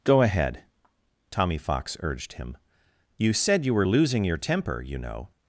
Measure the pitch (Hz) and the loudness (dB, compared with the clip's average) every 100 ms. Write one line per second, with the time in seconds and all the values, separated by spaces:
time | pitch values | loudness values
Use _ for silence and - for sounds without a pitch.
0 | - 139 117 92 67 - _ _ _ _ | 6 6 6 2 -2 -4 _ _ _ _
1 | _ _ _ - 90 78 - 67 - - | _ _ _ -2 -2 -2 -4 -4 -6 -8
2 | 80 64 - - 62 60 _ _ _ _ | -6 -6 -10 -12 -12 -14 _ _ _ _
3 | _ _ 110 110 - 202 135 107 92 120 | _ _ 0 2 2 2 2 2 4 4
4 | 156 123 95 82 - 180 185 60 65 67 | 2 2 0 -2 -2 -4 -4 -8 -8 -8
5 | 62 55 71 _ | -8 -10 -14 _